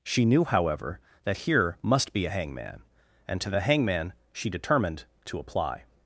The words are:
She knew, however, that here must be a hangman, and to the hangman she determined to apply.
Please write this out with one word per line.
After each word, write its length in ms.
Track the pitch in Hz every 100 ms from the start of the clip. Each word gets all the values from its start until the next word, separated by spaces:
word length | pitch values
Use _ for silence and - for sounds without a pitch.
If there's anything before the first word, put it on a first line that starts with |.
She 220 | - -
knew, 180 | 113 143
however, 560 | 170 92 85 73 67 - _ _
that 140 | - 98
here 400 | - 147 87 -
must 320 | 104 131 -
be 120 | 107
a 40 | 85
hangman, 520 | 95 78 64 52 - - _ _ _ -
and 120 | 92
to 80 | 104
the 120 | 98
hangman 520 | 98 151 113 87 85 - _
she 160 | - 113
determined 560 | 87 - 147 92 78 - _
to 140 | - 82
apply. 440 | - 95 76 58 - _